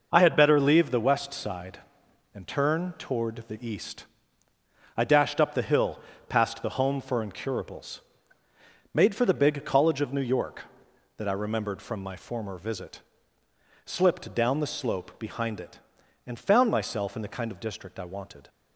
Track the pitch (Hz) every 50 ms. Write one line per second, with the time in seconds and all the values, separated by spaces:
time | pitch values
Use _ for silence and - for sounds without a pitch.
0 | _ _ - 165 185 165 135 139 147 147 151 147 139 143 151 165 160 135 127 117
1 | 107 131 139 - - - - - - 107 92 90 90 95 92 - - _ _ _
2 | _ _ _ _ _ _ _ 104 92 - - 143 139 147 156 165 180 185 170 -
3 | - - 131 117 117 113 110 120 110 - 107 107 123 117 107 90 - - - -
4 | - _ _ _ _ _ _ _ _ _ _ _ _ _ _ _ _ _ _ -
5 | 123 - 147 147 143 - - - 156 - - 131 113 107 147 131 113 92 80 -
6 | - - - - - _ - 120 113 - - - - 110 - - 131 135 139 139
7 | 131 - 131 117 110 101 90 - - 135 131 110 95 - 95 76 - - - -
8 | _ _ _ _ _ _ _ _ _ _ _ _ - - _ _ _ _ - -
9 | 180 226 196 - 247 196 160 113 139 151 143 143 - - - 139 151 165 151 131
10 | 143 123 139 139 135 117 131 127 95 76 - - - - - - _ _ _ _
11 | _ _ _ - 107 98 98 98 104 104 113 113 104 101 98 92 - - 113 98
12 | 95 95 95 87 - - 123 117 107 98 95 87 85 110 110 92 92 82 - -
13 | _ _ _ _ _ _ _ _ _ _ _ _ _ _ _ _ _ - - -
14 | 180 185 - - - 107 95 117 117 120 135 151 151 - - - - 120 101 92
15 | - - - _ 113 104 - - 117 113 107 92 87 - - - _ _ _ _
16 | _ _ _ _ _ 123 120 - - - 202 240 254 233 175 113 101 - - 110
17 | 101 95 - 120 107 101 - - 117 117 101 90 113 113 - - - 95 _ -
18 | 92 87 92 101 95 - - 73 65 - _ _ _ _ _